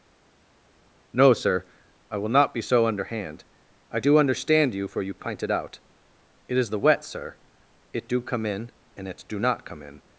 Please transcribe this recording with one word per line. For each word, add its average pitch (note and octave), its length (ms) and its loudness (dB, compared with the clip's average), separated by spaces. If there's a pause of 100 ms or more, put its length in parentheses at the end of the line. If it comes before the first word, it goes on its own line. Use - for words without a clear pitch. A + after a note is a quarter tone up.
(1120)
No, B2+ 200 8
sir, F#2 320 0 (460)
I G#2+ 60 -4
will G#2 100 -4
not C3+ 260 2
be A2+ 80 -4
so A#2 240 2
underhand. G2 580 -6 (460)
I A#2 100 -4
do C#3 200 4
understand D3 560 2
you G2 140 -4
for G2 180 -4
you G2 120 -6
pint - 280 -8
it G2+ 80 -4
out. E2 300 -4 (680)
It B2+ 80 -2
is A#2+ 140 0
the G#2 80 -2
wet, C3+ 260 2
sir. D2+ 340 -12 (560)
It - 160 -6
do B2 120 0
come A#2+ 240 -4
in, G#2+ 260 -4 (260)
and F#2+ 120 -8
it - 200 -10
do G#2+ 100 -6
not A#2 260 -2
come D2+ 180 -14
in. C#2+ 200 -18 (160)